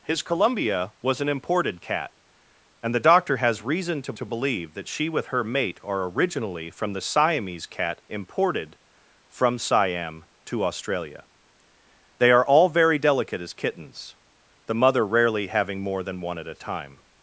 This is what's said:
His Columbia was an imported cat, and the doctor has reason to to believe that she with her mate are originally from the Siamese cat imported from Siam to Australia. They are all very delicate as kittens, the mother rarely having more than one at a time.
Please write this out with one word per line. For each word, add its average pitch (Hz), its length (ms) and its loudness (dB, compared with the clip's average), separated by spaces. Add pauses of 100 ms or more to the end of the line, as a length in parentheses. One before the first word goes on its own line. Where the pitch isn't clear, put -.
His 165 200 -2
Columbia 165 680 0 (100)
was 127 180 0
an 143 80 0
imported 139 500 -2
cat, 82 400 -6 (640)
and 117 140 -2
the 117 120 4
doctor 170 300 6
has 117 240 0
reason 160 400 -4
to 127 120 -8
to 117 120 -10
believe 117 500 -4
that 95 120 -8
she 156 220 -4
with 151 180 -2
her 123 160 -2
mate 117 400 -2
are 95 240 -2
originally 92 600 -2
from 104 240 -6
the 95 80 -6
Siamese 123 640 0
cat 85 420 -6
imported 101 680 -4 (500)
from 123 300 0
Siam 87 680 0 (200)
to 110 180 -2
Australia. 85 600 -4 (960)
They 123 100 6
are 123 160 8
all 160 240 6
very 160 300 4
delicate 131 420 0
as 87 120 -10
kittens, - 640 -8 (520)
the 113 80 -2
mother 123 300 4
rarely 110 420 2
having 98 340 -2
more 95 220 -2
than 92 180 -8
one 87 160 -6
at 80 100 -10
a 80 60 -10
time. 73 460 -10 (220)